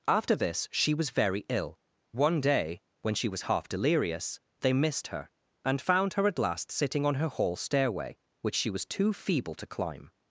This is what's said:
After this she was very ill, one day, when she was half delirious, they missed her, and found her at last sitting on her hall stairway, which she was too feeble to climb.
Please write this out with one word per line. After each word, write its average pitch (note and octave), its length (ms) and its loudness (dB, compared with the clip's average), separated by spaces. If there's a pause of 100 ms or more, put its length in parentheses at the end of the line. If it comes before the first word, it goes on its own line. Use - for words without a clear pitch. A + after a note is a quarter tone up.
After G3+ 280 4
this F#2+ 360 -2
she - 220 0
was D3+ 160 0
very G2+ 380 2
ill, F2 300 -2 (360)
one D3 280 2
day, G#2 400 0 (200)
when G#2+ 140 0
she A2 140 -2
was F#2 140 -4
half F#2 260 0
delirious, G2+ 680 0 (220)
they C3 120 4
missed C#3+ 340 0
her, D2 220 -8 (340)
and C3+ 180 0
found F#3 340 2
her G3+ 120 2
at F#3+ 120 0
last F#2 320 -2
sitting C#3+ 340 -2
on C#3+ 100 2
her D3 140 0
hall F2+ 260 0
stairway, F#2 600 -2 (240)
which A2 140 -2
she - 160 0
was F#2+ 140 -4
too G3+ 280 0
feeble C3 420 -2
to - 120 -10
climb. D#2 440 -6 (200)